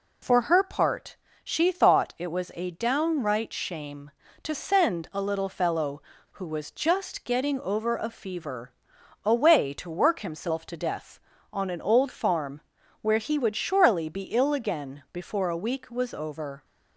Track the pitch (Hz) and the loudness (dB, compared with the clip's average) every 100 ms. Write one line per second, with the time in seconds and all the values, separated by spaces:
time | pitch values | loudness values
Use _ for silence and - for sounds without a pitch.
0 | _ _ - 247 233 359 392 - 156 101 | _ _ 2 2 6 2 4 2 2 0
1 | - - _ _ - - 349 349 202 151 | -8 -20 _ _ -8 0 0 6 6 6
2 | - - 175 175 180 175 180 165 233 277 | 2 -6 -4 -4 -4 -6 -8 -4 -2 0
3 | 330 320 208 214 226 - - 160 147 143 | 0 0 0 0 -2 -8 -8 -6 -8 -10
4 | 143 _ _ - - 302 - 392 294 170 | -14 _ _ -12 -8 -8 0 2 4 0
5 | 160 196 196 196 196 - 175 165 147 143 | -4 -4 -2 -2 -4 0 0 2 -2 -4
6 | - - _ - 175 156 151 - 311 381 | -16 -20 _ -10 -6 -6 -6 -4 0 0
7 | - - - 247 285 277 - 208 226 233 | -2 -12 -4 -2 0 -2 -2 -2 0 -2
8 | 233 - 190 180 156 123 123 _ _ _ | -4 -8 -8 -6 -6 -8 -10 _ _ _
9 | - _ 208 233 254 277 139 143 175 165 | -20 _ 0 4 6 6 4 -6 -8 2
10 | 277 330 190 156 180 160 - 160 165 101 | 2 2 -8 -6 -4 -4 -4 -6 -4 -4
11 | - - _ _ _ 196 190 175 - 233 | -10 -20 _ _ _ -6 -4 -4 2 4
12 | 269 - 208 170 143 143 _ _ _ _ | 2 -2 0 0 -4 -10 _ _ _ _
13 | 214 220 - 302 240 208 - 392 330 180 | 0 0 0 0 0 -2 0 4 6 4
14 | 160 175 190 233 285 294 214 156 139 143 | -2 -6 -2 0 2 0 -2 -4 -6 -12
15 | _ 180 - 208 180 170 214 262 - 233 | _ -12 -6 -2 -2 -2 -4 -6 -6 -6
16 | 247 - 156 147 147 139 _ _ _ | -4 -4 -6 -6 -8 -8 _ _ _